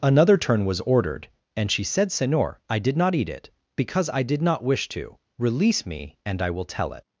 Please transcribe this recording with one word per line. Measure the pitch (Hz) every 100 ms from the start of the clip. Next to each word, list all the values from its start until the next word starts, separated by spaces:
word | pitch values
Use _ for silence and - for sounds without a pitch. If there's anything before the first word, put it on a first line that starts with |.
Another | 139 139 175
turn | 202 - 110
was | 98 92
ordered | - 127 80 67 - _ _
and | - 104
she | -
said | 101 - 196
"Senor | - 170 151 80 - _
I | 110
did | 113 143
not | 180
eat | 175 82
it | 69 - _ _
because | - 127 190 156
I | 135
did | 123 143
not | 170 156
wish | 123 135 -
to, | - 62 - _ -
release | 120 123 220 -
me | - 76 73 _
and | 104 92
I | 90
will | 87
tell | 87 - 78
it." | 60 _ _